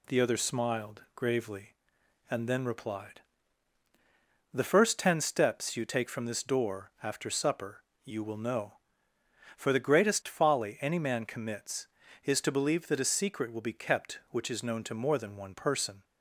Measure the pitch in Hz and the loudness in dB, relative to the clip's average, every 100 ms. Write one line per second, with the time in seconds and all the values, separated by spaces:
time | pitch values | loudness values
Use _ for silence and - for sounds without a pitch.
0 | - 127 123 117 - 127 120 113 104 107 | 2 2 4 2 0 0 0 -2 -6 -16
1 | - - 120 117 107 98 98 _ _ _ | -20 -4 0 0 -2 -12 -12 _ _ _
2 | _ _ _ 117 117 127 127 110 113 98 | _ _ _ -4 0 -2 -2 -4 -6 -8
3 | 101 - _ _ _ _ _ _ _ _ | -10 -20 _ _ _ _ _ _ _ _
4 | _ _ _ _ _ 123 - 190 226 - | _ _ _ _ _ -4 6 6 6 4
5 | 190 160 - - 139 - - - 110 131 | 2 2 0 4 2 2 -6 -6 -2 0
6 | 117 - 117 113 - 131 110 95 98 _ | -2 -4 -4 -6 0 0 0 -4 -12 _
7 | 110 - 110 - 151 127 98 101 _ _ | -8 -6 -6 -2 -2 -2 -10 -14 _ _
8 | - 107 107 107 117 123 104 - _ _ | -8 -6 -4 -4 -2 -2 -4 -14 _ _
9 | _ _ _ _ - - 139 131 127 151 | _ _ _ _ -20 -2 2 2 6 6
10 | 208 - - - 156 139 104 - 143 175 | 6 0 -6 4 4 4 0 -4 -2 0
11 | 143 120 107 123 110 104 - - - _ | 0 -2 -4 -8 -6 -8 -8 -10 -10 _
12 | - - - 139 - 139 143 165 - 139 | -20 -6 0 2 2 2 2 0 0 0
13 | 127 - 196 - 117 113 113 - - 131 | 2 0 -2 -2 -4 -2 -6 -6 0 0
14 | - - _ 120 - 113 120 113 107 113 | 0 -16 _ -4 -2 -4 -4 -4 -6 -4
15 | 131 143 107 101 98 92 147 135 - 101 | 0 0 -2 -10 -12 -4 -2 0 -4 -8
16 | _ _ | _ _